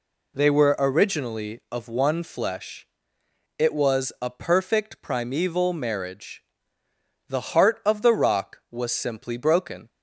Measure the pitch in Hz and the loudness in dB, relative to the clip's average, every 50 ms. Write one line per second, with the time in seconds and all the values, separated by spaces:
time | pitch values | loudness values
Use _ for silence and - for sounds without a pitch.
0 | _ _ _ _ _ _ _ 131 147 147 143 147 147 143 143 - 139 139 131 151 | _ _ _ _ _ _ _ 2 2 4 6 6 4 4 4 2 0 0 2 2
1 | 196 196 - 156 131 120 110 110 107 104 110 120 _ _ - 120 107 - 113 123 | 2 2 0 -4 -4 -4 -4 -4 -6 -6 -8 -10 _ _ -8 -8 -6 -4 -2 0
2 | 135 147 160 170 170 - - 131 117 98 92 95 - - - - - _ _ _ | 0 0 0 -2 -6 -8 -6 -4 -4 -4 -4 -6 -10 -14 -16 -18 -20 _ _ _
3 | _ _ _ _ _ _ _ _ _ _ _ - 156 156 143 151 143 135 135 135 | _ _ _ _ _ _ _ _ _ _ _ 0 0 0 2 2 2 2 2 0
4 | 131 - - _ 127 123 - _ - - 175 185 185 - 226 214 208 _ - _ | -2 -4 -8 _ -8 -8 -8 _ 0 2 2 2 2 0 -2 -2 -2 _ -20 _
5 | - - 139 123 120 120 131 151 180 180 165 180 180 180 175 160 127 117 107 98 | -8 -4 -4 -4 -2 -4 -2 -2 -2 -2 0 0 0 0 -2 -2 -4 -4 -4 -4
6 | 92 92 95 101 - - - - _ _ _ _ _ _ _ _ _ _ _ _ | -6 -8 -10 -12 -16 -18 -18 -18 _ _ _ _ _ _ _ _ _ _ _ _
7 | _ _ _ _ _ _ 131 127 - - - 160 185 214 214 - _ 202 220 208 | _ _ _ _ _ _ -6 -6 -6 2 4 4 4 4 2 2 _ 0 0 4
8 | 208 240 226 170 135 117 104 98 95 _ - _ _ _ - 120 123 117 - - | 2 2 4 4 2 2 2 0 -2 _ -18 _ _ _ -6 -6 -4 -4 -4 -4
9 | - 123 113 104 - 120 120 123 123 156 160 185 - - 90 92 101 _ _ _ | -4 -6 -6 -6 -6 -8 -8 -2 2 2 2 2 0 -4 -14 -14 -14 _ _ _